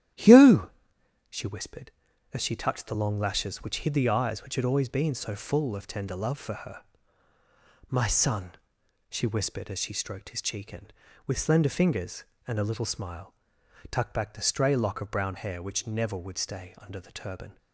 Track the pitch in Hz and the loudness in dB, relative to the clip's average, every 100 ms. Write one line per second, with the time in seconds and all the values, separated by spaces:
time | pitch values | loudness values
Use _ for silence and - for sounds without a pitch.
0 | _ - - 254 277 147 - _ _ _ | _ 4 12 12 12 10 2 _ _ _
1 | _ _ _ - - 143 - - 131 _ | _ _ _ -10 -8 -8 -12 -14 -18 _
2 | _ _ _ 127 - 117 - - - 110 | _ _ _ -6 -4 -2 -4 -6 -6 -4
3 | 104 104 104 - 98 - - - 156 143 | -2 -2 -2 -4 -6 -10 -10 -4 -2 0
4 | 120 107 120 107 - - 123 139 131 127 | 2 0 -2 -6 -6 -2 0 0 0 -2
5 | 156 127 - 104 - 147 143 101 - 104 | -2 -4 -6 -8 -2 -2 -2 -6 -6 -8
6 | 98 92 110 143 - - - 101 - _ | -6 -4 -4 -4 -8 -10 -10 -16 -20 _
7 | _ _ _ _ _ _ _ _ - 127 | _ _ _ _ _ _ _ _ -4 -2
8 | 107 - - 107 90 - _ _ _ _ | 2 2 2 -2 -8 -18 _ _ _ _
9 | _ - 117 110 - - 95 95 - - | _ -4 -2 -2 -4 -6 -8 -8 -6 -6
10 | - 98 - - - 104 98 - 104 - | -8 -10 -10 -8 -6 -8 -12 -16 -18 -20
11 | - - - 131 - 160 147 - 180 107 | -20 -14 -4 -2 2 4 4 2 0 0
12 | 87 - - _ - 110 104 113 113 - | -6 -12 -18 _ -6 -4 -2 -4 -6 -6
13 | 92 85 87 _ _ _ _ - - - | -10 -12 -16 _ _ _ _ -20 -6 -4
14 | - - 104 - - - 135 135 107 - | -2 -4 -6 -4 -4 0 2 2 0 -2
15 | 101 107 95 95 107 87 92 - - 110 | -6 -4 -4 -4 -8 -8 -6 -8 -6 -4
16 | 113 95 92 90 - 95 92 - - 95 | -4 -4 -8 -8 -8 -8 -12 -18 -14 -14
17 | - - 104 92 - - _ | -14 -14 -12 -12 -14 -18 _